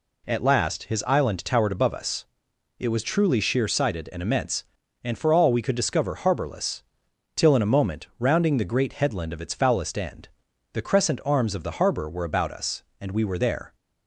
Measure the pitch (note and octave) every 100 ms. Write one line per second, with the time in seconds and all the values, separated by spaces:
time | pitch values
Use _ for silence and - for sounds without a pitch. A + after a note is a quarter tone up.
0 | _ _ - A2 C3 C3 D#2+ - - G#2+
1 | - C#3+ B2+ F#2+ - B2 G#2+ F#2 B2 -
2 | - - - _ _ _ _ _ A#2+ A2+
3 | - - G3+ A#2+ - B2+ G#2+ - C3 E2
4 | D#2 F2 F2+ B2+ - - - _ _ _
5 | B2 A#2 D#3 E3 D#3 A#2+ A#2 A#2+ - E3
6 | G#2 D#2 F#3 D3 D#2 - - - _ _
7 | _ _ _ - D#3+ C3+ G#2 C3+ A2 D2+
8 | - _ B2 E3 E3 C#3 F#2 A#2+ C3+ -
9 | C#3 G2 E2 D#2+ E2 - C3 A2 D#2 G#2
10 | E2 - - _ _ _ _ A2+ - G3
11 | - C3 C#3 C#3+ A2+ F#2+ D#2+ - F#3+ B2+
12 | D#2 E2+ E2+ F#2 D#2+ - - - _ _
13 | F#2+ G#2 G#2 F2+ A#2+ D#2+ - _ _ _